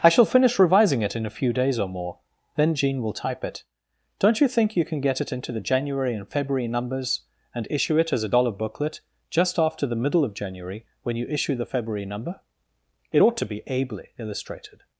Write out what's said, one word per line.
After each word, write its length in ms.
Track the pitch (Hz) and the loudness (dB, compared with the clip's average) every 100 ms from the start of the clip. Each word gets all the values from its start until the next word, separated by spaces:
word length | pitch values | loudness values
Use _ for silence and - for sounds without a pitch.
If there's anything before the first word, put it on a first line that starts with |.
I 60 | 170 | 6
shall 160 | - | 6
finish 320 | 214 254 254 - | 6 6 4 4
revising 460 | 180 185 214 131 | 4 6 4 2
it 120 | 104 | 0
in 100 | 117 | -2
a 120 | 110 - | -6 0
few 160 | 127 | 0
days 240 | 120 135 120 | 2 0 0
or 100 | 95 | -2
more, 300 | 92 90 - _ _ _ | -4 -8 -10 _ _ _
then 180 | - 156 | 0 0
Jean 300 | 156 139 135 | 2 0 0
will 100 | 110 | -4
type 300 | - 135 127 | -4 -6 -4
it. 200 | 95 - _ _ _ _ _ _ | -6 -8 _ _ _ _ _ _
Don't 220 | 202 226 | 2 4
you 60 | 277 | 2
think 280 | - 220 | 4 2
you 100 | - | 2
can 140 | 156 151 | 0 0
get 220 | 135 131 | -2 -2
it 120 | 143 | -4
into 200 | 127 - | -6 -4
the 80 | 110 | -6
January 540 | 101 131 143 139 131 | 0 0 0 -2 -2
and 140 | 110 95 | -2 -4
February 400 | 147 135 135 120 | -4 -2 -2 0
numbers 540 | 120 123 131 127 - _ _ _ | -2 -2 -6 -4 -6 _ _ _
and 140 | 120 - | -8 -4
issue 280 | 143 - 156 | -4 2 2
it 160 | 160 | 2
as 100 | 127 | 0
a 60 | 107 | 2
dollar 240 | 123 127 | 2 2
booklet 480 | 98 110 - 151 - _ _ _ | -2 -6 -4 -6 -6 _ _ _
just 280 | - 175 - | -2 0 0
after 280 | 160 - 127 | 0 0 -2
the 100 | 117 | 0
middle 280 | 123 175 | 0 0
of 100 | 131 | 0
January 520 | 101 98 92 90 104 _ _ | -4 -8 -8 -8 -10 _ _
when 120 | 123 117 | -6 -4
you 100 | 131 | -4
issue 280 | 151 - 127 | -4 -2 -2
the 100 | 120 | -2
February 400 | 127 113 107 98 | -4 -2 -4 -4
number? 340 | 104 131 190 _ _ _ _ _ _ _ | -6 -6 -10 _ _ _ _ _ _ _
It 120 | 151 | 4
ought 140 | 220 233 | 4 2
to 80 | 104 | -6
be 160 | 107 - | -6 -4
ably 440 | 131 127 98 - - | -2 -2 -6 -10 -10
illustrated. 640 | 110 101 - - - 90 _ | -8 -8 -10 -12 -12 -20 _